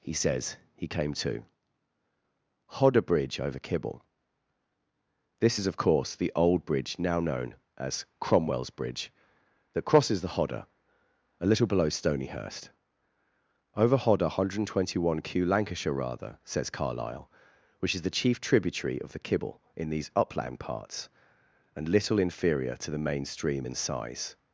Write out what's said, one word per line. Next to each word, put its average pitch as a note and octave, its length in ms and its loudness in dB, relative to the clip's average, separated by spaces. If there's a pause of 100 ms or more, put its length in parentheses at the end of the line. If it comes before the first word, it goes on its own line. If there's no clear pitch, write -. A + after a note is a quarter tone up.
he D#2+ 120 -8
says, C2 440 -2 (180)
he - 120 -6
came D2+ 260 -2
to A1 300 -4 (1300)
"Hodder B2+ 260 8
Bridge D2 360 2
over C#2 200 -4
Kibble." - 440 -4 (1400)
This A2+ 200 4
is, G2 100 -2
of F2 100 -2
course, D2+ 380 2
the - 200 -2
old F2 300 4
bridge C2+ 320 -2
now F2 220 0
known B1+ 360 -2 (220)
as" C2 280 -6 (140)
Cromwell's D2 500 2
Bridge" B1 420 -8 (640)
that E2+ 100 0
crosses A#2 380 6
the F2+ 140 -6
Hodder, B1+ 300 -2 (760)
a F2 80 -2
little A2 180 4
below F2+ 220 2
Stonyhurst. C2 840 -4 (1040)
"Over A#2+ 220 4
Hodder G2 280 4
one F#2+ 240 0
hundred G2+ 180 -2
twenty F#2 360 0
one D#2+ 180 0
Q F2+ 220 -2
Lancashire F2+ 500 0
rather," B1 500 -6
says - 260 -4
Carlyle," B1 580 -6 (520)
which F#2 160 -2
is F2 60 -6
the F2 140 -2
chief B2 240 0
tributary E2+ 640 0
of - 120 -14
the - 60 -8
Kibble - 400 -2 (160)
in D#2+ 140 -6
these D#2 240 -4
upland B1+ 460 -2
parts, - 500 -10 (640)
and D#2 140 -6
little G2+ 320 0
inferior D#2 560 0
to - 160 -10
the D2+ 120 -4
main C#2+ 220 -2
stream C#2 420 -4
in B1+ 100 -8
size. B1+ 600 -8 (200)